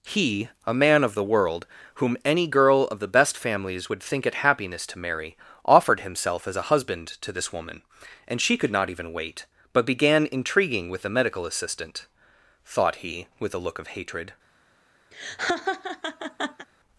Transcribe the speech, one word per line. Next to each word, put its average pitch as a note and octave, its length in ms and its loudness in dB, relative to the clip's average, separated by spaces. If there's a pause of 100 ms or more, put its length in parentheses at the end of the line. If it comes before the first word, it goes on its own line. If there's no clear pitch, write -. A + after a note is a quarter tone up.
"He, A#2 460 0 (160)
a A2+ 80 -2
man D3 300 6
of A2 100 0
the G#2+ 100 -2
world, F#2+ 440 0 (280)
whom A#2+ 300 0
any E3 220 2
girl C3+ 380 6
of G#2+ 140 -8
the G2+ 80 -6
best B2+ 300 4
families F#2+ 540 -4
would G2 120 -4
think C#3 240 -4
it A#2+ 100 0
happiness G#2+ 520 0
to - 120 -14
marry, D#2+ 380 -8 (280)
offered C3+ 360 6
himself F2+ 460 -4
as F#2 80 -6
a F#2 160 -4
husband F#2+ 380 0 (120)
to G2+ 120 -8
this F#2 180 -6
woman, D#2+ 320 -12 (440)
and A#2+ 140 -4
she - 160 2
could C3+ 140 0
not G2 180 2
even E2+ 240 -10
wait, E2 320 -10 (280)
but B2 120 4
began D3 440 4
intriguing B2+ 600 0
with F#2 120 -4
the G2+ 80 -4
medical G#2 360 0
assistant," - 640 -8 (580)
thought F2+ 320 0
he, F2 300 -12 (140)
with G#2 120 -4
a F2+ 100 -6
look F2 160 -6
of F2 100 -14
hatred. E2+ 440 -12 (2750)